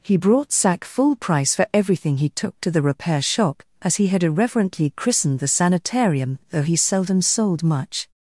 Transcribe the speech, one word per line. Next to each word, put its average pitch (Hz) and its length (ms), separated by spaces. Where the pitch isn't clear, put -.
He 196 140
brought 208 380
sack 175 320
full 277 300
price 143 400
for 185 200
everything 185 440
he 147 120
took - 300
to 180 100
the 165 120
"repair 143 380
shop," 160 440
as 175 140
he 202 120
had 185 140
irreverently 175 680
christened 143 500
the 139 80
sanitarium, 175 920
though 156 120
he 165 140
seldom 190 460
sold 185 400
much. 156 460